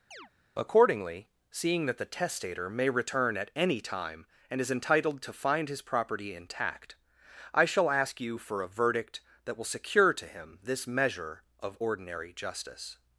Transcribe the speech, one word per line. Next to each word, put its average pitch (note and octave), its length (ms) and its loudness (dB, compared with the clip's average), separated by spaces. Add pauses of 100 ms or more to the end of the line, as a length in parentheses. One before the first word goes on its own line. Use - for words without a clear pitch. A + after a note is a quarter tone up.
(580)
Accordingly, A2+ 720 4 (220)
seeing E3+ 340 0
that B2 140 -2
the - 140 -6
testator F2+ 540 -4
may B2+ 220 2
return A#2+ 480 0
at G2 180 -4
any D#3 240 2
time E2 460 -6 (240)
and C3 100 -2
is B2+ 120 0
entitled D3+ 500 2
to A#2 120 -10
find D3 360 -2
his G#2+ 140 -8
property G2+ 500 -2
intact, - 600 -8 (580)
I D#3+ 120 6
shall E3 260 2
ask C3+ 280 2
you A#2 200 -4
for G2 240 -4
a F2+ 40 -4
verdict A2+ 540 2 (240)
that A2+ 100 -6
will A2 160 -8
secure F3+ 420 6
to - 120 -8
him E2+ 380 -14
this B2+ 240 -4
measure F#2 560 -2 (160)
of G2 180 -6
ordinary F2+ 560 -4
justice." - 680 -10 (200)